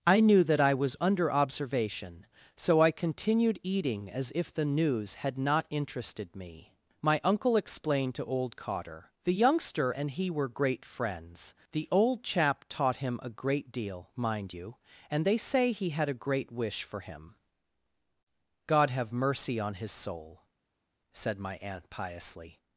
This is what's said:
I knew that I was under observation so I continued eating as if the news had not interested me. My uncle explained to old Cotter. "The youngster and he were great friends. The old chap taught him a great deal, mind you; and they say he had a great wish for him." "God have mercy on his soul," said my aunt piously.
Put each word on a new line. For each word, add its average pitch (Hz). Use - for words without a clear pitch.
I 190
knew 208
that 147
I 139
was 131
under 175
observation 123
so 160
I 160
continued 220
eating 143
as 127
if 170
the 156
news 143
had 135
not 143
interested 131
me. 87
My 156
uncle 214
explained 139
to 139
old 127
Cotter. 85
"The 180
youngster 202
and 143
he 180
were 147
great 131
friends. 87
The 156
old 226
chap 147
taught 131
him 123
a 120
great 135
deal, 98
mind 110
you; 92
and 151
they 208
say 247
he 185
had 147
a 123
great 135
wish 117
for 101
him." 78
"God 151
have 123
mercy 127
on 101
his 101
soul," 82
said 104
my 98
aunt 95
piously. 87